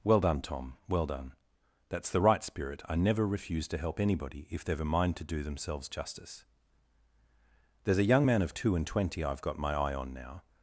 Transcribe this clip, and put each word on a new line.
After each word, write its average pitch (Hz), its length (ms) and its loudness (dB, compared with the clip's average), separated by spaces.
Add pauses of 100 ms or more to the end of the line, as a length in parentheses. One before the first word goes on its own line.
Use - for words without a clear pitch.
"Well 107 160 6
done, 82 220 4
Tom, 65 360 -8 (100)
well 87 180 2
done! 67 300 -8 (540)
That's - 200 -6
the 92 120 2
right 104 220 6
spirit, 71 420 -8
I 80 100 -2
never 104 320 4
refuse 90 400 -4
to 85 100 -4
help 80 220 -4
anybody 76 500 -2
if 87 140 -8
they've 78 160 -2
a 78 60 -2
mind 85 320 2
to - 60 -8
do 76 200 -4
themselves 73 460 -6
justice. - 560 -12 (1400)
There's 98 140 4
a 104 60 4
young 131 240 6
man 117 180 4
of 82 100 0
two 104 220 2
and 78 120 2
twenty 90 380 -2
I've 69 160 -4
got 76 160 -4
my 73 160 -2
eye 71 220 0
on 65 180 -6
now. 65 300 -14 (200)